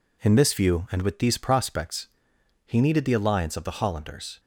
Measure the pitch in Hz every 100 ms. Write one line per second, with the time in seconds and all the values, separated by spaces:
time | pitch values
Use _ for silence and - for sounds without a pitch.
0 | _ _ 107 110 143 - 92 85 92 90
1 | 98 - 120 - - 131 - - 80 -
2 | - _ _ _ _ _ _ - 143 156
3 | 135 117 104 101 80 - 82 - 107 80
4 | 78 69 - -